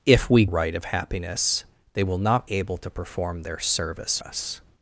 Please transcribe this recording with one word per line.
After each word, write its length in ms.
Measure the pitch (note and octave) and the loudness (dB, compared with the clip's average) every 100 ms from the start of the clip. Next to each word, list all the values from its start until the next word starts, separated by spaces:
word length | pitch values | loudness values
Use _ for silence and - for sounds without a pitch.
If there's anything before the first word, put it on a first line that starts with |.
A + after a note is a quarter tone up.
| - | 8
If 240 | B2 - | 6 8
we 140 | A#2+ | 6
right 300 | G2+ E2+ D#2+ | 6 2 -2
of 100 | F2 | -4
happiness 800 | - F2+ - F#2 F2 F2 - - - _ _ | -4 -6 -4 -8 -6 -4 -2 -4 -6 _ _
they 100 | - | -2
will 140 | F#2+ F2+ | 0 0
not 280 | G#2 A#2+ - | 2 0 0
able 280 | G2 F#2 F2+ | -4 -2 -6
to 120 | F#2+ | -8
perform 520 | - F2 - F2 F2 | -10 -8 -6 -6 -6
their 180 | E2 D#2+ | -8 -6
service 580 | - - E2 D#2+ - - | -2 -2 -4 -6 -6 -6
us. 440 | - - - - _ _ | -6 -10 -10 -12 _ _